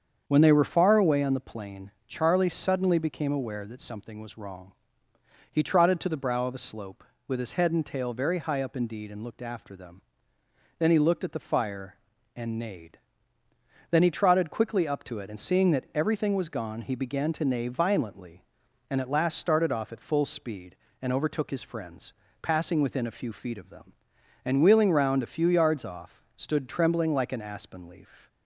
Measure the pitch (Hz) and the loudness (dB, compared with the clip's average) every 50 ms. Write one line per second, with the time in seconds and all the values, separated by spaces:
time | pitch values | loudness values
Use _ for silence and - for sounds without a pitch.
0 | _ _ _ _ _ _ 139 143 160 160 151 147 139 - - 175 175 196 220 214 | _ _ _ _ _ _ 6 8 8 8 8 6 4 4 4 4 6 6 6 6
1 | 196 165 143 143 143 139 135 127 _ - - 117 104 101 98 98 98 98 _ _ | 4 4 2 2 2 0 -2 -2 _ -8 -10 -8 -8 -8 -10 -12 -12 -14 _ _
2 | _ _ - - 165 160 180 185 185 180 - - - - 185 185 185 185 175 165 | _ _ -6 0 2 2 4 4 2 0 -2 -2 0 0 0 2 2 2 2 2
3 | 160 156 - - 151 139 143 143 127 113 104 104 101 101 117 131 - - 117 104 | 0 -2 -4 -2 -2 -2 -2 -2 -4 -4 -6 -8 -8 -10 -12 -12 -10 -10 -10 -12
4 | - - 107 107 110 104 - 113 104 98 95 92 92 95 _ _ _ _ _ _ | -12 -12 -12 -12 -12 -12 -12 -12 -10 -10 -10 -12 -14 -20 _ _ _ _ _ _
5 | _ _ _ _ _ _ _ _ _ _ _ 156 147 - - 180 170 180 185 170 | _ _ _ _ _ _ _ _ _ _ _ -2 -2 2 4 4 6 4 4 0
6 | - 180 160 143 135 127 123 123 123 127 123 131 - - - 110 101 98 98 _ | -2 -4 -4 -2 -2 -2 -2 -2 -2 -4 -6 -8 -10 -10 -8 -8 -10 -10 -12 _
7 | - _ _ _ _ - 135 123 127 - - - 175 170 160 165 151 - - 135 | -20 _ _ _ _ -6 -4 -4 -4 -4 0 0 0 2 2 0 -2 -2 -6 -6
8 | 127 123 117 120 131 156 180 175 - - 147 135 135 127 - 135 120 110 113 107 | -4 -4 -4 -2 -2 -2 -2 -2 -4 -4 -2 -2 -4 -4 -4 -4 -4 -4 -4 -8
9 | 107 104 107 104 110 120 - - 123 120 120 113 _ - 101 90 92 85 87 95 | -8 -10 -10 -10 -10 -10 -10 -10 -10 -10 -10 -10 _ -16 -16 -16 -16 -18 -18 -20
10 | _ _ _ _ _ _ _ _ _ _ _ _ _ _ _ _ 165 165 170 156 | _ _ _ _ _ _ _ _ _ _ _ _ _ _ _ _ 2 4 4 4
11 | 147 165 175 - - 156 - 143 - - 156 131 113 104 101 98 98 98 - _ | 4 2 2 0 -4 -8 -8 -10 -4 -2 0 0 0 -2 -6 -8 -12 -14 -16 _
12 | _ _ _ _ _ _ _ 123 117 113 113 113 117 113 98 87 82 82 - _ | _ _ _ _ _ _ _ -8 -6 -4 -4 -4 -6 -8 -10 -12 -16 -20 -20 _
13 | _ _ _ _ _ _ _ _ _ _ _ _ _ _ _ - _ _ - 165 | _ _ _ _ _ _ _ _ _ _ _ _ _ _ _ -20 _ _ 4 4
14 | 175 180 - - 208 185 180 185 175 156 - - 226 - - 196 170 143 143 - | 4 4 4 4 4 4 6 4 2 -2 0 0 0 2 2 0 0 0 -4 -6
15 | - - 120 104 98 95 107 104 - - 180 185 190 185 156 131 - _ - 151 | -6 -8 -8 -8 -6 -8 -8 -10 -2 0 2 4 4 4 4 2 0 _ -2 0
16 | 160 208 226 - 214 202 202 196 180 - - 131 113 110 107 113 107 - 131 120 | 0 0 0 0 0 0 0 0 -2 -4 -4 -4 -4 -4 -6 -8 -6 -6 -4 -4
17 | 131 120 - 139 143 156 160 - 156 135 127 120 120 123 123 - 170 190 208 175 | -4 -4 -2 -2 -2 -2 -2 0 0 0 0 0 -2 -4 -2 0 0 2 2 0
18 | 120 104 - 95 92 85 85 90 _ _ _ _ _ _ _ _ _ _ 139 131 | 0 -4 -8 -14 -16 -16 -18 -20 _ _ _ _ _ _ _ _ _ _ -4 -4
19 | 131 127 139 151 170 165 - - - - 156 160 165 151 127 113 110 - 117 107 | -2 0 0 0 0 0 -2 -4 0 0 2 2 2 0 0 -4 -4 -8 -10 -16
20 | - - 151 147 147 - - - _ 123 107 92 90 90 - _ _ _ _ _ | -4 -2 0 0 0 0 -4 -10 _ -8 -10 -8 -12 -16 -20 _ _ _ _ _
21 | - 123 127 135 147 151 - - 147 - 143 127 - - - 113 92 85 85 87 | -4 -2 0 0 -2 -2 -2 -4 -4 -4 -6 -8 -8 -10 -10 -10 -10 -10 -14 -16
22 | - - _ _ _ _ _ _ - - 160 156 165 - 175 156 143 131 - 139 | -18 -20 _ _ _ _ _ _ -2 0 0 0 0 0 0 2 2 0 0 -2
23 | 117 117 - - - 117 107 - - 120 117 104 87 92 92 82 - - _ _ | -4 -4 -6 -8 -10 -10 -10 -10 -8 -8 -8 -8 -10 -16 -20 -20 -20 -20 _ _
24 | _ _ _ _ _ _ _ _ _ 127 131 139 151 190 220 220 214 196 165 147 | _ _ _ _ _ _ _ _ _ 0 2 4 6 8 8 6 6 4 4 4
25 | 139 135 135 135 123 - - - 165 175 175 170 165 156 160 143 - 101 90 87 | 2 2 2 0 -2 -2 -2 0 2 2 4 4 4 2 0 -2 -4 -10 -10 -10
26 | 85 - - _ _ _ _ - - - 156 147 135 123 - - 165 165 170 170 | -12 -16 -20 _ _ _ _ -18 -6 -2 -2 -2 -2 -4 0 2 2 2 2 0
27 | 165 160 151 135 127 - 131 117 107 104 104 101 - - - 90 90 87 87 87 | 0 0 0 0 -2 -2 -4 -8 -6 -8 -10 -10 -12 -14 -14 -14 -14 -14 -16 -18
28 | 92 _ - - - _ _ _ _ | -20 _ -20 -20 -20 _ _ _ _